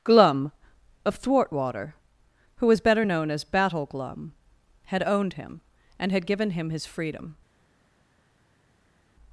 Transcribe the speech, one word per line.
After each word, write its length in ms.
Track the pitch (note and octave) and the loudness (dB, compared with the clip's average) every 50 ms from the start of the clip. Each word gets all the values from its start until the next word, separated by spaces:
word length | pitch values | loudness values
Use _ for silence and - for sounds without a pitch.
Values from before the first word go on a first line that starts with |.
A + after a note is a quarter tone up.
| _ | _
Glum, 480 | - A3+ A3+ G3+ D#3+ C#3 C3+ C#3 C#3+ - _ - _ _ _ _ _ _ _ _ | 8 8 10 10 8 6 0 -4 -6 -8 _ -20 _ _ _ _ _ _ _ _
of 160 | G3+ G3 - | -4 -4 -2
Thwartwater, 720 | - B3 C4+ C4 - - D#3+ C#3+ C3 B2+ A#2 G#2 G2+ D3+ - _ _ _ _ _ _ _ _ _ _ _ _ | -2 0 2 2 0 0 -2 -4 -4 -4 -6 -8 -12 -12 -14 _ _ _ _ _ _ _ _ _ _ _ _
who 100 | - B3 | -2 2
was 160 | A3+ A3+ - | 2 2 4
better 240 | - A#3 G#3+ A3 A3 | 4 2 2 2 0
known 260 | G3+ F3 D#3+ D#3 D3+ | 0 0 -2 -2 -2
as 140 | D3+ D3+ - | -4 -6 -6
Battle 420 | _ - F#3+ G3 F#3+ E3+ D#3+ C#3+ | _ 0 0 0 0 -2 -4 -8
Glum, 460 | - - C3+ C3 B2+ - D3+ D3 D#3 - _ _ _ _ _ _ _ _ _ _ | -8 -8 -10 -10 -10 -10 -12 -14 -16 -18 _ _ _ _ _ _ _ _ _ _
had 180 | - F#3+ F#3+ F#3+ | -6 -4 -4 -2
owned 300 | F3 G3+ G3+ G3+ F#3 - | 0 0 0 -2 -4 -6
him, 260 | D3+ - - - E3 _ _ _ _ _ _ _ | -10 -14 -16 -16 -20 _ _ _ _ _ _ _
and 120 | - F3+ F#3+ | -6 -4 -2
had 160 | F#3 F#3+ F3 | -2 -2 -2
given 260 | F3+ G3+ G3 A3 G#3 | -2 -4 -2 -2 -4
him 180 | E3+ E3+ E3 D#3+ | -4 -6 -6 -6
his 160 | D#3+ D#3 - | -6 -8 -10
freedom. 500 | - - - E3 D#3 D3 - - D#3+ D#3 _ _ _ _ _ _ _ _ _ _ _ _ _ _ _ _ _ _ _ _ _ _ _ _ _ _ _ _ _ _ _ _ _ _ _ _ _ - - | -10 -10 -8 -8 -8 -8 -10 -14 -16 -18 _ _ _ _ _ _ _ _ _ _ _ _ _ _ _ _ _ _ _ _ _ _ _ _ _ _ _ _ _ _ _ _ _ _ _ _ _ -20 -20